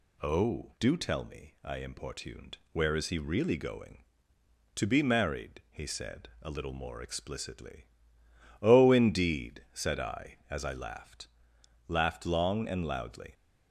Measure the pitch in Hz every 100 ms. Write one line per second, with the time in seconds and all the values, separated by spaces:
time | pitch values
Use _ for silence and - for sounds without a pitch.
0 | _ _ 73 80 113 87 - _ 113 170
1 | - 73 58 - - _ - 67 67 65
2 | 64 - - 57 - - _ 82 78 78
3 | - 85 73 95 170 78 62 52 50 -
4 | _ _ _ _ _ _ _ - 107 135
5 | 139 117 92 65 55 - _ - 73 -
6 | 53 50 - - 80 71 67 65 64 60
7 | 64 - - 69 - - 52 - - _
8 | _ _ - - - - 104 127 131 127
9 | 113 90 87 73 58 - - - 80 69
10 | 60 50 50 - _ 71 69 65 60 -
11 | - - - _ _ _ _ _ - 85
12 | 82 - 85 82 90 107 110 92 80 65
13 | 58 50 - _ _ _ _